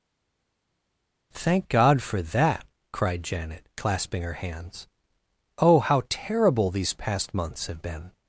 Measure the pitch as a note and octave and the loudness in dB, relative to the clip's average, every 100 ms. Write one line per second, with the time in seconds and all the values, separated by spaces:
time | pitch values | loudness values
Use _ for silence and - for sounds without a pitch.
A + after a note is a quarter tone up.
0 | _ _ _ _ _ _ _ _ _ _ | _ _ _ _ _ _ _ _ _ _
1 | _ _ _ - E3 F#3 - A#2+ B2+ C#3 | _ _ _ -4 0 0 2 4 6 4
2 | - G2+ D#2+ A2+ D#3 - - _ _ - | 0 -4 -2 2 2 0 -10 _ _ -2
3 | G2 F2 E2+ F2 D#2+ D#2+ _ - G#2+ F#2 | -2 -2 -6 -6 -6 -10 _ -4 -2 -2
4 | - F#2+ E2+ E2 F2+ D#2+ E2+ - - _ | -4 -4 -6 -6 -8 -8 -12 -14 -20 _
5 | _ _ _ _ _ - E3+ D#3+ - C#3 | _ _ _ _ _ 2 6 6 6 0
6 | - - - A3 G#3+ A#2 F#2+ F#2+ F2+ - | 0 -10 -4 2 4 4 2 0 -4 -4
7 | - G2 - F#2+ E2 - - E2 E2 D#2 | -4 -4 -2 -4 -4 -6 -8 -8 -8 -10
8 | F2 _ | -12 _